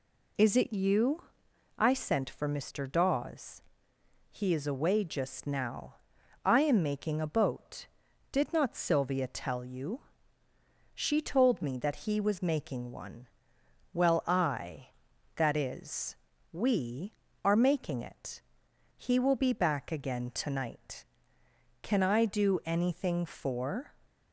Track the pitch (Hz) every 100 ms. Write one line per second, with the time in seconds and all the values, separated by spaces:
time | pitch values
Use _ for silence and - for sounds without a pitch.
0 | _ _ _ - 214 226 - 202 190 202
1 | 247 320 - _ _ _ _ - 233 262
2 | - 147 131 - 147 147 - - 135 170
3 | 185 131 - - - - - _ _ _
4 | _ _ _ - 190 160 143 135 160 214
5 | 180 143 131 - - 139 123 143 127 -
6 | _ _ _ - 185 240 311 226 156 143
7 | - 156 156 226 185 131 _ - - _
8 | _ _ _ 269 294 320 269 - - 151
9 | 131 135 127 - - 123 123 127 139 240
10 | - _ _ _ _ _ _ _ _ -
11 | - 294 294 269 254 233 147 180 143 -
12 | - 214 208 190 175 156 - 127 123 113
13 | 95 107 123 _ _ _ _ _ _ 170
14 | 175 165 - 185 160 117 - 151 131 _
15 | _ _ _ - 156 147 131 139 139 -
16 | - - _ _ _ 165 247 214 117 123
17 | 196 _ _ _ 196 214 254 285 - 240
18 | - - - - _ _ _ _ _ _
19 | - 247 262 269 254 247 170 143 - 151
20 | 139 123 123 - - 139 120 - - -
21 | _ _ _ _ _ _ _ _ - 196
22 | 190 214 226 208 202 190 - 170 175 165
23 | 185 175 175 - 139 123 131 196 302 _
24 | _ _ _